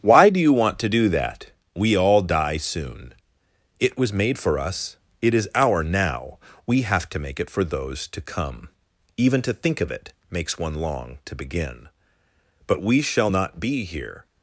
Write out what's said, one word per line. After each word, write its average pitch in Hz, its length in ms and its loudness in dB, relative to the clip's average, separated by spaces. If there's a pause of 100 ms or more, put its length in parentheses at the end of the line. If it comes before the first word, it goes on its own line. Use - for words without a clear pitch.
Why 139 300 10
do 185 80 0
you 156 120 4
want 113 280 2
to 113 100 -2
do 110 200 2
that? 65 420 -4 (240)
We 107 200 2
all 101 260 6
die 78 360 0
soon."" 64 560 -8 (680)
It - 180 0
was 123 140 0
made 104 280 0
for 78 180 0
us, 76 400 -6 (240)
it 113 120 2
is 110 200 2
our 113 300 2
now, 78 560 -2 (260)
we 127 160 2
have 98 280 -2
to - 100 -6
make 71 200 -8
it - 100 -4
for 98 140 -2
those 67 440 -6
to - 140 -12
come. 69 480 -8 (460)
Even 127 280 2
to 123 100 -2
think - 260 -2
of 90 120 -2
it - 200 -12 (200)
makes 85 260 -6
one 80 180 -4
long 69 500 -6
to - 100 -12
begin."" 67 540 -8 (760)
But 76 160 0
we 120 200 2
shall 117 280 0
not 95 320 -2
be 127 240 -4
here." 62 420 -10 (180)